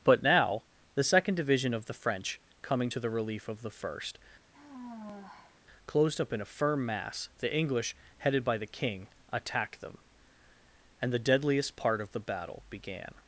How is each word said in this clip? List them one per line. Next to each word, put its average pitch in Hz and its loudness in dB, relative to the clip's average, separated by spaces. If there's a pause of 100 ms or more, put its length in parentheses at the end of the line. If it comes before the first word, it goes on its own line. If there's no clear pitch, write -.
But 123 8
now, 127 4 (320)
the 139 2
second - 4
division 135 2
of 113 -4
the - -8
French - -4 (220)
coming 123 0
to 123 -6
the 117 -2
relief 110 -4
of 110 -8
the 113 -8
first, - -10 (1700)
closed 151 4
up 139 -2
in 107 -2
a 101 -6
firm 147 0
mass; 110 -4 (120)
the 123 0
English, 139 0 (240)
headed 139 2
by 120 0
the 104 -6
King, 98 -6 (220)
attacked - -4
them; - -14 (1040)
and 123 0
the 120 0
deadliest 135 2
part 110 2
of 104 -8
the 113 -4
battle 92 -8
began. - -10 (140)